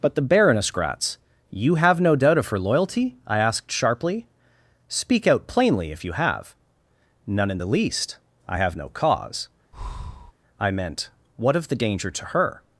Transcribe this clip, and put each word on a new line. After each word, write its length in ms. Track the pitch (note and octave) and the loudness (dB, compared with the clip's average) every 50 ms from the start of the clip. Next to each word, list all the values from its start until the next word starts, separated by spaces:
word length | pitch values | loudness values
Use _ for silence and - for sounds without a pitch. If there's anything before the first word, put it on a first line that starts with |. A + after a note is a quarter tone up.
"But 140 | - C#3+ - | 0 0 0
the 60 | D#3 | 0
Baroness 500 | C#3+ B2+ F3 G#3 G#3+ E3+ A#2 G#2+ G2 - | 0 4 4 6 6 6 4 4 0 -2
Gratz?" 480 | - F2+ E2 C#2+ - - - - - _ _ _ _ _ _ _ | -2 -2 -4 -4 -4 -6 -6 -8 -8 _ _ _ _ _ _ _
"You 240 | - F#2+ A2 D3 F3 | -8 -2 0 2 2
have 260 | D#3 E3 F3 F3+ E3+ | 4 4 4 4 4
no 140 | F3+ E3+ D3+ | 4 4 4
doubt 240 | C#3 C3+ D3 E3+ D#3 | 6 4 4 4 2
of 80 | A#2 | 0
her 100 | - G#2+ | -2 -4
loyalty?" 600 | F#2+ F#2 G2 A#2+ D#3+ F#3+ F3+ - A#3+ B3+ B3+ - - _ | -2 0 2 2 2 0 0 -2 -4 -4 -4 -6 -10 _
I 100 | - G#2+ | -4 0
asked 340 | G#2+ A2 A2+ A2 - _ - | 2 2 0 0 -2 _ -6
sharply. 540 | - - C3 A#2 A#2+ A#2+ - E3+ G3 A3+ A#3 _ _ _ _ _ _ _ _ _ _ _ _ | -4 0 0 0 0 0 -2 -4 -4 -4 -8 _ _ _ _ _ _ _ _ _ _ _ _
"Speak 400 | _ - - - - B3+ A3 - | _ -8 -8 0 0 0 2 4
out 180 | F#3 C#3+ A2+ - | 4 4 4 2
plainly 460 | - - A#3+ C4 A#3 C#3+ G2 E2 D2+ | -2 0 2 4 4 2 2 -2 -6
if 120 | D#2 - - | -8 -8 -8
you 100 | F#2 E2+ | -6 -4
have." 420 | G#2+ E3 C#3+ D2 G1+ - - _ _ _ _ _ _ _ _ _ _ _ _ _ _ _ | -2 0 0 -2 -2 -8 -16 _ _ _ _ _ _ _ _ _ _ _ _ _ _ _
"None 240 | - G2+ G#2 G2+ G2 | -2 0 0 0 0
in 80 | F#2+ | 0
the 80 | F2+ F2+ | -4 -2
least. 500 | F#2 A#2+ G3 A3+ - - - - - - _ _ _ _ _ _ | 0 0 0 0 -2 -2 -6 -8 -10 -12 _ _ _ _ _ _
I 120 | - F#2 | -6 -2
have 180 | F2+ F#2+ F2+ E2 | 0 0 -2 -2
no 140 | D#2+ C#2+ C#2+ | -6 -12 -12
cause. 600 | _ - D#3 D#3 A2 - - - - - - - _ _ _ _ - - - - - - - - - - - - _ _ _ _ _ _ | _ -2 0 0 0 0 -2 -12 -12 -12 -12 -12 _ _ _ _ -16 -12 -12 -10 -10 -10 -12 -14 -14 -16 -20 -20 _ _ _ _ _ _
I 120 | G#2+ G2 | -2 -2
meant, 400 | G2 F#2+ F#2 E2+ C#2+ - - - _ _ _ _ _ | 0 -2 -4 -6 -6 -10 -12 -14 _ _ _ _ _
what 180 | - A2+ C3 C#3 | -2 0 0 0
of 140 | E3+ D#3 - | 0 -2 -4
the 100 | C#3 A2+ | -4 -2
danger 320 | A#2+ G#2+ G2+ F#2 - F#2+ | 0 -2 -2 -2 -4 -6
to 140 | - - - | -8 -8 -12
her?" 360 | - - E3+ F#3 - - - _ _ _ | -4 -2 -2 -2 -2 -4 -12 _ _ _